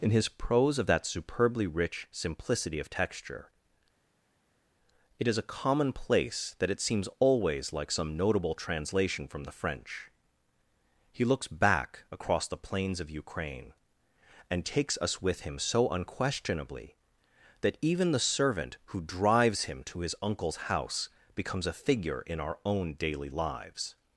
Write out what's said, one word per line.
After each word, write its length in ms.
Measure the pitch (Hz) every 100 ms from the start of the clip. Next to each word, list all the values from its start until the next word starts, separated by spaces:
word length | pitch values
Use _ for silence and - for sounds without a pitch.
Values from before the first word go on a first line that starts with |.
In 80 | 110
his 200 | 110 -
prose 500 | - - 120 139 143
of 80 | 98
that 180 | 82
superbly 600 | - 90 - - 120 120 98
rich 400 | 78 85 - -
simplicity 720 | - 87 80 - 120 - 76
of 100 | 71
texture, 600 | - 92 - - - - _ _ _ _ _ _ _ _ _ _ _ _ _ _ _ _ _
it 80 | 120
is 100 | 110
a 160 | -
commonplace 1000 | - 135 143 139 - - 110 67 - - -
that 140 | 90
it 100 | 98
seems 260 | - 110 98 -
always 520 | 135 127 90 71 -
like 200 | 76 73
some 260 | - 80 78
notable 380 | 98 104 82
translation 720 | 80 - 82 76 95 95 - 71
from 160 | 76
the 80 | 67
French, 580 | - 82 67 - - - _ _ _ _ _ _ _ _ _ _
he 140 | -
looks 220 | 120 131 -
back 580 | 78 104 82 - - -
across 360 | - - 82 -
the 100 | 90
plains 440 | - 98 95 87
of 100 | 78
Ukraine, 600 | 76 - - 76 64 - _ _ _ _ _ _ - -
and 160 | 90
takes 320 | - - 143 -
us 220 | 87 -
with 200 | 92 85
him 180 | - 71
so 300 | - 113 123
unquestionably 1080 | 87 87 - 131 - - 85 69 64 53 _ _ _ _ _ - _
that 160 | 101 -
even 300 | 156 175 180
the 80 | 135
servant 580 | - - 139 95 64 - -
who 120 | 98
drives 640 | 80 90 104 117 117 101
him 180 | - -
to 160 | - 87
his 140 | 85 -
uncle's 460 | 104 107 85 - -
house 420 | 90 65 - - _ _
becomes 320 | - - - 85
a 60 |
figure 500 | - - 127 80 64
in 180 | - 80
our 180 | 76 -
own 300 | 101 101 85
daily 360 | 69 80 73 71
lives. 680 | 71 80 62 87 - - - _